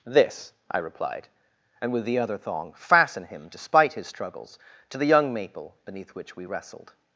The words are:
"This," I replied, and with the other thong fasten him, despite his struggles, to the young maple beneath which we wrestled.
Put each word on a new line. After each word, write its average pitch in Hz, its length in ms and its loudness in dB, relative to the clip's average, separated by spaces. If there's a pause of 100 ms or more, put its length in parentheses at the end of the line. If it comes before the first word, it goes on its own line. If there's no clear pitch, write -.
"This," - 480 4 (180)
I 95 80 -2
replied, - 480 -8 (540)
and 120 100 -4
with 120 140 -2
the 120 140 -2
other 107 180 -2
thong 82 380 -8
fasten 151 500 2
him, 78 240 -16
despite - 440 4
his 101 140 -10
struggles, - 500 -12 (320)
to - 80 -12
the 143 80 0
young 147 280 4
maple 90 420 -10 (100)
beneath 98 260 -12
which - 240 -14
we 90 100 -10
wrestled. 90 500 -10 (240)